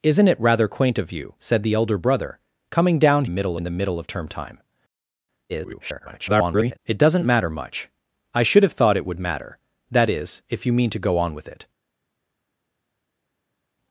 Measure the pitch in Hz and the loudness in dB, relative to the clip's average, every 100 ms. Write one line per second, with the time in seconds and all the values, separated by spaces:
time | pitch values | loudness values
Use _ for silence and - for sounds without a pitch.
0 | 156 151 202 135 117 113 107 - 131 113 | 2 4 4 4 2 2 0 2 0 0
1 | 85 80 57 _ - 113 110 107 113 101 | -4 -8 -12 _ -2 0 2 0 0 0
2 | 117 131 76 - _ _ _ - 180 160 | 0 -2 -4 -12 _ _ _ 0 2 4
3 | 147 147 135 90 92 85 87 87 95 85 | 4 4 0 -2 -2 -4 -4 -2 -2 -2
4 | 82 90 78 - 65 57 _ _ _ _ | -6 -8 -8 -10 -10 -14 _ _ _ _
5 | _ _ _ _ _ 82 - - - - | _ _ _ _ _ -8 -8 -12 -12 -12
6 | - - - 104 87 95 117 - - 104 | -14 -12 0 2 2 0 0 -4 -6 2
7 | 151 175 120 120 87 80 62 - - _ | 4 4 2 2 0 -6 -8 -12 -14 _
8 | _ _ _ 120 120 - 190 - 110 98 | _ _ _ -2 4 4 4 2 2 2
9 | 82 87 90 76 - - _ _ _ 120 | -2 -6 -6 -6 -10 -20 _ _ _ 0
10 | 113 82 80 - _ 113 127 120 120 104 | 2 0 -4 -8 _ -6 -2 0 0 -2
11 | 98 87 87 73 73 - - _ _ _ | -2 0 -2 -6 -14 -18 -20 _ _ _
12 | _ _ _ _ _ _ _ _ _ _ | _ _ _ _ _ _ _ _ _ _
13 | _ _ _ _ _ _ _ _ _ | _ _ _ _ _ _ _ _ _